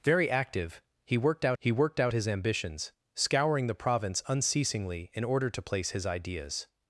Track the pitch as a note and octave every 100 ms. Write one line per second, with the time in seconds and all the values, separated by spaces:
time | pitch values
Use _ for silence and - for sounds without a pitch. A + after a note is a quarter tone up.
0 | - F3 E3 B2+ C3 - E2+ - _ _
1 | - B2 C#3 D#3+ C#3 B2+ C3 A#2 D3+ -
2 | B2 A#2 G#2+ G2 A2 G#2+ F2 D2+ - _
3 | _ - - C#3 D3+ D3 B2 G#2 B2+ A#2+
4 | G#2 F#2 - C#3 C3 D3 C3+ A2 F#2+ E2+
5 | E2+ - A#2 C3 B2+ - - G2 F2+ G2+
6 | F#2 F2+ F2 F2 C#2+ - - _